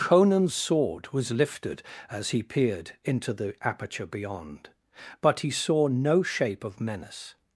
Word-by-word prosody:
Conan's 190 0 +6
sword 155 -5 0
was 130 -3 -1
lifted 145 +5 -1 0.3
as - - -4
he 120 - +1
peered 110 - -1
into 125 -2 -1
the 100 -1 -5
aperture - - -4
beyond, 95 -8 -10 0.5
but - - +4
he 145 - -2
saw 155 +2 +3
no 145 +7 +3
shape 100 - -1
of 105 -1 -9
menace. 110 -4 -8
125 Hz, 145 wpm, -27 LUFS, 105-150 Hz, 0.5 s, Conan's